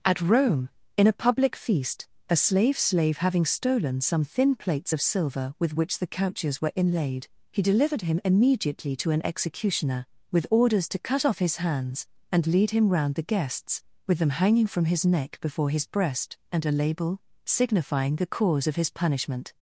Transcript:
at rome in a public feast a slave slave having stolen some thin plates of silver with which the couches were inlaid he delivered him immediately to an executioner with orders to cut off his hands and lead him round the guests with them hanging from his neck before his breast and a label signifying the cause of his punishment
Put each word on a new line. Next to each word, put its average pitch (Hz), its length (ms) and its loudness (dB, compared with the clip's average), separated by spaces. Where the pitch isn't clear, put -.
at 185 160 0
rome 175 500 2
in 202 80 6
a 214 80 4
public 254 420 0
feast - 520 -2
a 170 80 2
slave 208 400 2
slave 156 440 0
having 175 260 0
stolen 156 560 -2
some 156 220 0
thin 262 320 2
plates 156 400 -2
of 151 80 -2
silver 139 580 -2
with 160 160 -2
which 160 240 -2
the 175 80 -4
couches 180 540 -4
were 156 120 -2
inlaid 160 540 -2
he - 100 -2
delivered 214 420 2
him 165 200 0
immediately 190 720 2
to 160 160 -2
an 156 140 0
executioner 156 840 -4
with 170 200 2
orders 226 380 4
to - 100 -6
cut 277 260 -2
off 247 140 2
his 175 180 0
hands 139 500 -4
and 165 160 2
lead 185 240 2
him 220 180 2
round 147 260 2
the 156 140 -4
guests - 540 -4
with 170 120 2
them 147 200 0
hanging 214 280 4
from 175 180 0
his 165 200 0
neck 175 360 0
before 147 280 -2
his 147 160 -2
breast - 520 -4
and 160 120 -2
a 151 60 0
label 156 480 -2
signifying 151 720 0
the 175 160 -4
cause 156 380 0
of 147 80 -4
his 165 120 -2
punishment 139 600 -4